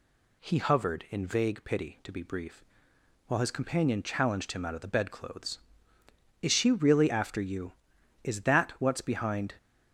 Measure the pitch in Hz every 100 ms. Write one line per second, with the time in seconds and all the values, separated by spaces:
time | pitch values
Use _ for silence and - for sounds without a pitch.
0 | _ _ _ _ - 160 - 143 95 80
1 | - 104 92 113 113 104 - 110 73 -
2 | - 95 82 92 82 - _ _ _ _
3 | _ _ _ 117 120 - 131 165 156 104
4 | - - 131 101 - 95 85 82 98 113
5 | 101 - - - - - _ - _ _
6 | - _ _ _ 160 - 247 233 147 147
7 | 156 113 104 110 98 95 90 - _ _
8 | _ _ - 104 113 147 - - 131 127
9 | - 117 113 104 101 - _ _ _